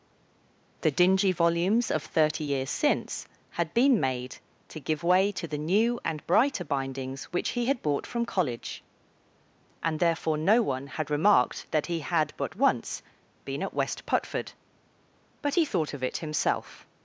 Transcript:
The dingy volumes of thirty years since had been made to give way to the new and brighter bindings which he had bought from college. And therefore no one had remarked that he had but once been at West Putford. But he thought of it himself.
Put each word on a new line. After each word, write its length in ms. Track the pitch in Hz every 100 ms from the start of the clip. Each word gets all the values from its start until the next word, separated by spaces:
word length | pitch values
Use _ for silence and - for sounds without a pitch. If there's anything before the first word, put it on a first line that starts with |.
| _ _ _ _ _ _ _ _
The 100 | 160
dingy 420 | 139 180 190 196
volumes 580 | 175 170 170 180 226 -
of 100 | 151
thirty 400 | - 160 151 -
years 260 | 147 135 135
since 580 | - 294 143 - - - _ _
had 220 | - 160
been 260 | - 277 220
made 380 | 135 127 123 - _ _ _
to 100 | 151
give 240 | 135 151
way 280 | 170 180 202
to 160 | 196 160
the 100 | 147
new 420 | 156 202 233 240
and 200 | 160 156 -
brighter 380 | 190 277 -
bindings 600 | 156 139 135 135 131 135
which 260 | - 185 -
he 140 | 240
had 160 | 240 277
bought 240 | 151 143
from 220 | - - 233
college. 580 | - 147 117 - - _ _ _ _ _ _ _ _ _ _
And 180 | 165 156
therefore 380 | 170 165 165 151
no 240 | 160 233
one 260 | 175 131 139
had 220 | - 151
remarked 600 | 151 185 151 - - -
that 160 | 156 -
he 140 | 170
had 320 | 143 170 151 -
but 180 | 143
once 460 | 190 262 127 - - _ _ _ _
been 200 | - 135
at 100 | 185
West 320 | 143 135 -
Putford. 480 | - 254 - 131 117 - _ _ _ _ _ _ _ _
But 140 | 285
he 100 | 339
thought 300 | 311 180 151
of 100 | 135
it 140 | 127 -
himself. 680 | 156 151 160 110 - - - _